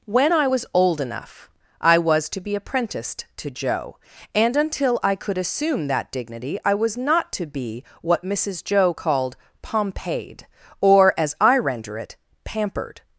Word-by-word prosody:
When 255 +9 +3
I 310 -5 +4
was 260 -2 0
old 180 -4 +4
enough, 120 -4 -8 0.3
I 170 0 +7
was 155 -2 +2
to 195 - -6
be 205 +2 -4
apprenticed 250 - -4
to - - -7
Joe, - - -4 0.4
and 230 +4 +3
until 285 -4 +1
I 195 0 +3
could 195 -1 -4
assume 220 - -1
that 140 - -2
dignity 125 - -6
I 200 - +3
was 225 +2 -1
not 310 +6 +1
to 175 - -3
be 125 -4 -7 0.2
what 175 +1 +1
Missus 195 -1 -2
Joe 195 -3 +3
called 135 -6 -2 0.2
"Pompeyed," 210 -3 -4 0.3
or 195 -1 +7
(as 155 -2 -1
I 245 +6 +6
render 115 - -4
it) 115 - -10 0.3
pampered. 210 -2 -5
195 Hz, 160 wpm, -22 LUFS, 155-230 Hz, 0.4 s, I